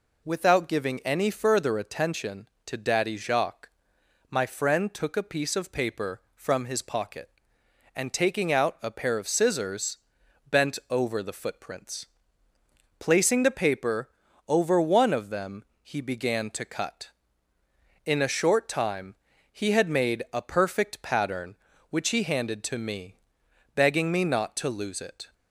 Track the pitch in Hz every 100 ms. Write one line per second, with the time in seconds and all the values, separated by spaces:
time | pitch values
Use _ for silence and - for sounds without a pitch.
0 | _ _ 156 165 185 180 170 156 135 127
1 | 127 156 208 - 220 214 139 107 104 -
2 | 160 160 110 98 101 _ - 120 110 113
3 | 110 107 - 120 98 - - _ _ _
4 | _ _ _ 131 127 - 143 156 202 -
5 | 156 - - 160 147 190 175 - 120 -
6 | 101 92 _ _ - 135 123 127 - 117
7 | 98 80 69 _ _ _ _ _ _ -
8 | 131 - 180 196 175 139 135 - 113 -
9 | 127 110 98 - 233 165 95 98 - -
10 | _ _ _ _ _ 143 139 - _ 127
11 | 120 110 98 - 110 - - 95 - -
12 | - _ _ _ _ _ _ _ _ _
13 | - 170 185 247 254 262 170 131 120 110
14 | 131 _ _ _ - 165 165 180 160 202
15 | 254 131 104 104 98 98 _ _ - 147
16 | 123 120 123 113 110 - 120 - 90 _
17 | - _ _ _ _ _ _ _ _ _
18 | - 147 135 - 165 220 - - 110 98
19 | 95 - _ _ _ - 208 214 180 147
20 | 123 117 - 120 - 175 185 - 208 -
21 | - 117 101 92 87 101 _ _ _ 160
22 | - 233 170 139 117 107 - 123 110 101
23 | 92 _ _ _ _ _ _ - 143 151
24 | 165 180 180 123 107 - 143 104 101 92
25 | 95 - - _ _